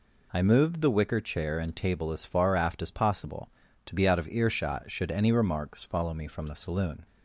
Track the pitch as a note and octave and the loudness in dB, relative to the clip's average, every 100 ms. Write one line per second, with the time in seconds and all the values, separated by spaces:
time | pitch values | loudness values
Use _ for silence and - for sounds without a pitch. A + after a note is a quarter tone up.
0 | _ _ _ F2+ F#2+ A#2+ D#3+ E3+ D#3 G#2 | _ _ _ 0 4 6 4 2 2 2
1 | G#2 A2+ - F2 D#2 D#2+ E2 - G2 E2+ | 2 -2 -2 -4 -2 -2 -4 -2 -2 0
2 | D#2+ D#2 - F2+ F#2 F#2 E2+ - E2+ - | -2 -6 -2 2 4 4 0 -2 -8 0
3 | G#2+ F#2+ E2 - - _ _ _ - E2+ | 0 0 -6 -12 -12 _ _ _ -8 2
4 | F#2+ F2 D#2 A2+ A2+ - D2 C#2 - - | 2 2 0 0 0 0 -4 -4 -8 -6
5 | F2 F2 A2 A#2 G#2 D2+ D2 - - F2 | -4 2 2 4 2 0 -4 -10 -4 -2
6 | E2+ D#2+ D2 - D2+ D2+ - F2+ F2+ D2+ | -2 -4 -8 -8 -8 -6 -4 -2 -2 -4
7 | - _ | -16 _